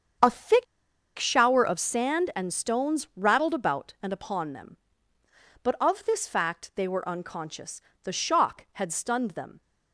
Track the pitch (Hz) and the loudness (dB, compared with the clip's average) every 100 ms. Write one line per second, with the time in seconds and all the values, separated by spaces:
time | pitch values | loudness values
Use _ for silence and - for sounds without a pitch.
0 | _ _ 247 - - 466 - _ _ _ | _ _ 4 4 2 2 2 _ _ _
1 | _ - - 269 240 254 233 175 - 240 | _ -8 0 4 6 4 2 0 -2 -2
2 | 254 320 359 185 185 - - 233 285 311 | -2 -2 -2 -2 -4 -4 -2 -2 0 -2
3 | - - 208 240 311 262 180 139 - _ | -4 0 2 4 2 0 0 -2 -6 _
4 | 196 190 - 190 156 131 - - _ _ | -8 -8 -6 -4 -4 -8 -16 -20 _ _
5 | _ _ _ _ _ _ 247 247 294 392 | _ _ _ _ _ _ -4 2 0 2
6 | - 453 - 202 165 170 - - 185 185 | -2 -2 -2 -2 -2 -4 -10 -6 -2 -2
7 | - 175 180 175 160 - - - _ _ | -4 -8 -8 -10 -10 -12 -14 -16 _ _
8 | - 185 - 330 - - _ - 185 - | -8 -6 0 2 2 -2 _ -6 -4 -4
9 | - 240 233 156 123 - _ _ _ | -2 -2 -2 -6 -12 -18 _ _ _